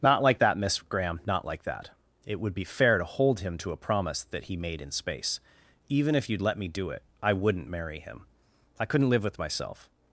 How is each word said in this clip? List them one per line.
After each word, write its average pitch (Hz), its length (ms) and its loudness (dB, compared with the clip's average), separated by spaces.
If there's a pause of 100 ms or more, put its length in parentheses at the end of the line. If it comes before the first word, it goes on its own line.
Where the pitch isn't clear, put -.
"Not 135 220 6
like 131 160 6
that, 101 200 6
Miss 101 240 0
Graham. 87 440 -2
Not 95 200 0
like 78 180 -6
that. - 280 -8 (340)
It 104 140 -6
would 104 140 -2
be 98 100 -6
fair 117 340 4
to 85 60 0
hold 131 360 2
him 90 180 -6
to 85 140 -6
a 76 60 -6
promise 92 480 -2
that - 200 -8
he 95 100 -6
made 85 260 -6
in 71 100 -12
space. - 480 -6 (480)
Even 147 280 2
if 123 140 0
you'd 98 120 0
let 104 180 0
me 95 100 -4
do 90 220 -4
it, - 120 -10 (200)
I 104 100 4
wouldn't 95 360 0
marry 82 320 -8
him. - 260 -16 (520)
I 117 60 -2
couldn't 135 260 2
live 113 140 4
with - 140 -4
myself. - 500 -8 (240)